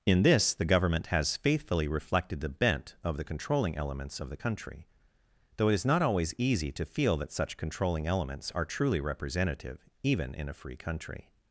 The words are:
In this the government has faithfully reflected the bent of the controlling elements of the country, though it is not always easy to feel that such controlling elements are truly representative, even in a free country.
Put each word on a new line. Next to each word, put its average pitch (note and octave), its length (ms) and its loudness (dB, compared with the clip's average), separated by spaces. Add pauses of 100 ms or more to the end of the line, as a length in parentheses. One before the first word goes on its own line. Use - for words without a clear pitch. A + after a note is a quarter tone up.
In F#2 180 6
this C#3 320 6
the E2+ 100 -2
government E2+ 420 4
has D#2 300 0
faithfully F#2 500 0
reflected D#2 540 -2
the D2+ 80 -2
bent D2+ 540 0
of D#2+ 140 -2
the D2+ 60 -4
controlling F#2+ 540 -2
elements C#2 420 -6
of C2+ 100 -8
the C#2 80 -8
country, D#2 520 -8 (720)
though G#2+ 120 4
it G#2+ 60 6
is F#2+ 100 -2
not D#3 160 4
always F#2+ 360 0
easy G#2+ 360 0
to E2 120 -4
feel A2 320 0
that C#2+ 160 -6
such - 240 -4
controlling D#2+ 500 -2
elements E2 460 -4
are E2 120 -2
truly A2+ 360 -2
representative, C#2+ 840 -4 (180)
even F2 320 -2
in D2 160 -6
a - 40 -8
free B1+ 240 -12
country. - 540 -8 (200)